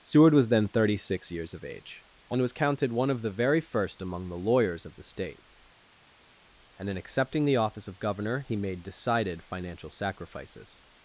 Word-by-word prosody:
Seward 155 +1 +9
was 135 -6 +7
then 110 -3 +5
thirty 105 -1 +3
six 95 -2 -3
years 85 -1 -7
of - - -13
age, - - -12 0.3
and 125 +1 +1
was 125 -1 +1
counted 145 -4 +1
one 130 +3 +2
of 125 -4 -2
the 110 -1 -3
very 130 +10 +3
first 130 - -3
among 90 -1 -7
the 85 - -8
lawyers 105 -3 +2
of - - -15
the - - -17
State, - - -7 1.3
and 95 +2 -6
in 95 - -4
accepting 135 - 0
the 140 -2 +4
office 110 -3 -1
of 100 -1 -12
Governor 105 +6 -3
he 110 - -2
made 95 -3 -5
decided 95 -3 -1
financial 90 -2 -9
sacrifices. - - -8
110 Hz, 185 wpm, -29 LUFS, 95-130 Hz, 1.3 s, Seward